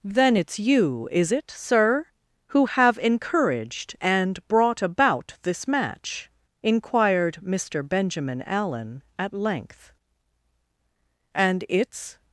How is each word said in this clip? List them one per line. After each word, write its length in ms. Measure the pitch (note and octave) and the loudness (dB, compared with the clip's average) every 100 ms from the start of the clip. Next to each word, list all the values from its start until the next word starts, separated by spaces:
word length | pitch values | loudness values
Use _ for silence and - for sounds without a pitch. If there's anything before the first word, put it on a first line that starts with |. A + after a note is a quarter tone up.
'Then 320 | G3+ G#3 C4 | -2 2 4
it's 240 | A3 E3 - | 4 0 -4
you, 500 | G#3+ C#4 E3+ B2 A#2 | 2 4 4 0 -2
is 200 | E3+ E3+ | 0 2
it, 200 | B3+ - | 0 -4
Sir, 540 | - - A#3 G#3+ C4+ D#4+ _ _ _ _ | -18 2 4 4 2 -4 _ _ _ _
who 180 | C#4+ C4 | 2 2
have 320 | - B3 A#3 | 4 4 4
encouraged 960 | A#3 A#3 - E4+ A3+ B2 A2+ - - - | 0 0 0 0 2 0 -6 -12 -14 -4
and 400 | F#3 F#3+ F#3 F#3 _ | 0 0 0 -4 _
brought 360 | A3 A#3 A#3 | 2 2 0
about 540 | F3+ F3 C4+ C3 - - | -4 0 0 0 -6 -8
this 240 | F3+ F3 - | -6 -6 -2
match?' 640 | C#4 D3 - - - - _ _ _ | -2 -2 -8 -14 -14 -16 _ _ _
inquired 760 | A3 A3+ - A#3+ G#3+ F#3 E3+ - | 0 0 0 0 2 2 0 -4
Mister 400 | F#3 F#3 - D#3 | -6 -6 -4 -6
Benjamin 600 | C#3+ F#3+ F#3+ E3+ C#3 B2+ | -2 -2 -2 -4 -6 -6
Allen 600 | - G3 G3+ A#2+ A2 B2+ _ - | -6 -4 -4 -6 -10 -14 _ -10
at 160 | G3 | -8
length. 580 | G3 G#3+ D#3+ - - - _ _ _ _ _ _ _ _ _ _ _ _ _ _ | -4 -4 -6 -10 -20 -20 _ _ _ _ _ _ _ _ _ _ _ _ _ _
'And 300 | - F#3+ F#3 - | 0 0 0 -2
it's 500 | F#3 B3+ - - - _ | -2 -2 -6 -18 -20 _